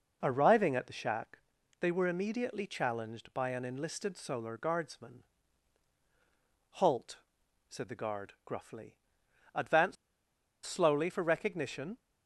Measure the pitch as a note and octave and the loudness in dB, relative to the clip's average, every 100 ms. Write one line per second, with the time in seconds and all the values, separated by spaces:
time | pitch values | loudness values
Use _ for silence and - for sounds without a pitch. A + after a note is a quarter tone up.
0 | _ _ D#3 B2+ D3+ A3+ F#3 B2 - - | _ _ 0 6 8 8 6 0 -4 -8
1 | B2 A2 - - _ _ _ _ F3 F3 | -4 -4 -6 -18 _ _ _ _ -2 2
2 | F3+ F3 G#3 A3+ B3 - G3+ - C3 A#2 | 0 0 -2 -2 -4 -4 -8 0 0 0
3 | A2 A2+ - - B2+ B2+ B2+ B2+ D#3 - | -6 -10 -8 -4 -2 -2 -4 -6 -8 -6
4 | G3+ F3+ - B2+ A2+ A2+ D#3+ E3+ D#3 - | -8 -8 -6 -6 -6 -4 -2 -2 -4 -12
5 | A#2+ B2 _ _ _ _ _ _ _ _ | -18 -18 _ _ _ _ _ _ _ _
6 | _ _ _ _ _ _ _ - F#3 B2+ | _ _ _ _ _ _ _ 2 4 4
7 | - - _ _ _ _ _ - G2+ A#2+ | -4 -20 _ _ _ _ _ -10 -10 -6
8 | A2 G2+ G2+ - - G#2+ - A2+ A2 _ | -4 -4 -10 -16 -8 -8 -8 -16 -16 _
9 | _ _ _ _ _ D#3 B2+ D#3+ E3+ - | _ _ _ _ _ -6 4 4 4 -2
10 | _ _ _ _ _ _ - - E3 D3 | _ _ _ _ _ _ -12 4 4 4
11 | E3+ G3 E3 D#3+ G#3+ F3+ C3+ - D3 A#3 | 0 -2 0 2 0 -4 -6 -6 -10 -10
12 | _ _ | _ _